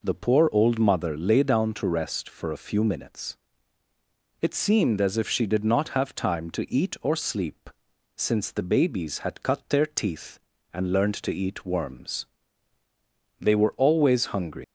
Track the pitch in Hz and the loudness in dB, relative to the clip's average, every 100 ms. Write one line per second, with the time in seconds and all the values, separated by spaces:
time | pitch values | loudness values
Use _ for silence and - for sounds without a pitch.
0 | 101 87 - 135 165 104 117 113 107 92 | -2 -2 2 2 4 4 2 4 2 2
1 | 82 76 92 120 139 113 110 107 98 82 | -2 -2 2 2 4 2 0 -2 -2 -2
2 | 80 - - - 82 76 - 104 110 76 | -4 -8 -12 -8 -6 -6 -4 0 0 -2
3 | 65 - - - _ _ _ _ _ _ | -8 -14 -14 -14 _ _ _ _ _ _
4 | _ _ _ _ 165 - - 220 143 101 | _ _ _ _ -4 -2 2 2 4 2
5 | 98 107 107 - 107 104 107 123 156 135 | 0 0 -2 -2 0 2 2 2 0 -2
6 | 135 - 101 85 82 - 101 123 185 - | -2 -2 -2 -2 -4 -6 -2 -2 -2 -4
7 | 135 160 - 104 82 - - _ _ _ | -4 -2 -4 -4 -4 -6 -20 _ _ _
8 | _ - - 113 - - 90 110 165 110 | _ -8 -2 -2 -2 -6 0 2 2 0
9 | 78 - 90 - - 131 _ 143 151 - | -4 -4 -6 -4 -4 -4 _ 0 2 -2
10 | 98 80 - - _ _ _ 90 92 95 | -4 -4 -12 -20 _ _ _ -4 0 2
11 | 101 104 - 87 95 101 92 90 69 64 | 2 0 -4 -2 -4 -4 -4 -2 -4 -8
12 | 65 - - _ _ _ _ _ _ _ | -10 -10 -12 _ _ _ _ _ _ _
13 | _ _ _ _ 104 107 104 - 135 160 | _ _ _ _ 2 4 2 4 2 4
14 | 143 123 - 98 85 - - | 4 4 0 -4 -4 -8 -12